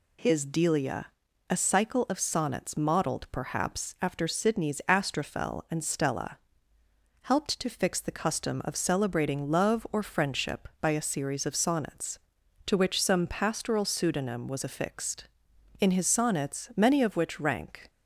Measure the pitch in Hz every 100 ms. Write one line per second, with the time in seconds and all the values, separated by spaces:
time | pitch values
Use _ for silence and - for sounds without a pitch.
0 | _ _ - 160 139 160 170 156 131 -
1 | - _ _ _ _ 185 - 190 220 254
2 | - 185 - 170 151 123 - - 151 175
3 | 147 120 - 135 127 107 - - - -
4 | 185 - 165 - 220 220 151 143 - 185
5 | - - 147 - - - - 165 151 -
6 | 147 110 - - _ _ _ _ _ _
7 | _ _ - 277 302 - 247 - 185 -
8 | - - 165 - 135 131 - - - 185
9 | 208 170 143 139 143 165 202 226 - 214
10 | 196 - 143 127 - - - _ 160 151
11 | - - 139 139 - - - 165 139 -
12 | - - _ _ _ _ - 196 185 -
13 | - 185 170 - 202 226 - 214 202 -
14 | 170 151 127 120 127 135 139 - - -
15 | - - - _ _ - - - 196 185
16 | 170 - 240 175 143 - - 214 226 285
17 | 226 170 165 - 147 104 76 - - _